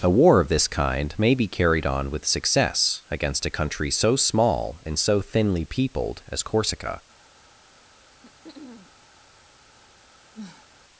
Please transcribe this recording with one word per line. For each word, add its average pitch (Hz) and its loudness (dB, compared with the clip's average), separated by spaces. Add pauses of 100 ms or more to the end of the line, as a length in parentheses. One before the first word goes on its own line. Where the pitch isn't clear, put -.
A 90 4
war 123 8
of 76 2
this 76 2
kind 69 -2
may 113 4
be 123 -2
carried 82 2
on 69 -2
with 73 -6
success - 0
against 76 -4
a 78 -2
country 76 -4
so 113 2
small 85 0
and 80 -4
so 104 0
thinly 101 0
peopled 76 -4
as - -6
Corsica. - -4 (4000)